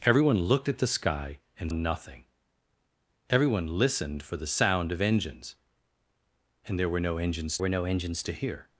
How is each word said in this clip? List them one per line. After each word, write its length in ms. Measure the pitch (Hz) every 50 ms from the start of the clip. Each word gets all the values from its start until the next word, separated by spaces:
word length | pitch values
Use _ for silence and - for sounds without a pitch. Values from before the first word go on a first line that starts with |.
| -
Everyone 420 | 120 117 139 151 151 123 95 85
looked 220 | 90 127 139 -
at 120 | 143 - -
the 80 | 127
sky, 500 | 123 - - - 87 76 71 71 71 73 - _ _ _ -
and 120 | 90 80
nothing: 540 | 82 82 80 82 80 - - - 69 69 - _ _ _ _ _ _ _ _ _ _ _ _ _ _ _ _ _ _ _ _ _
everyone 480 | 123 123 147 143 113 92 85 80 82
listened 460 | 92 117 135 - - 78 76 73 73 -
for 140 | - -
the 80 | 73 -
sound 480 | - - - 120 101 95 90 85 82 87
of 80 | 85
engines, 540 | 98 107 110 104 82 73 65 60 - - - _ _ _ _ _ _ _ _ _ _ _ _ _ _ _ _ _ _ _ _ _ _
and 140 | - 98 90
there 80 | 92
were 140 | 85 85 87
no 160 | 87 87 82
engines 400 | 82 85 87 82 82 80 78 -
were 120 | - 92 92
no 140 | 95 92 87
engines 380 | 90 92 90 87 87 85 -
to 100 | - -
hear. 380 | 82 - 139 123 80 - - _ _